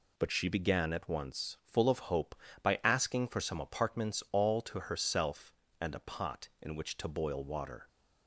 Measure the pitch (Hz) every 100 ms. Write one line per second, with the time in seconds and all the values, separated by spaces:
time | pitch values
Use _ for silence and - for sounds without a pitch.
0 | _ _ 80 - 92 98 90 92 80 80
1 | - 80 67 - - - _ - 117 127
2 | - 90 - - - - 101 98 110 127
3 | - 127 123 104 - 82 73 - 113 -
4 | 107 - - 101 107 113 - 95 - 82
5 | - 95 76 - - _ _ _ 82 71
6 | - - 90 - - _ 78 76 - -
7 | 82 76 78 69 69 76 67 60 - _
8 | _ _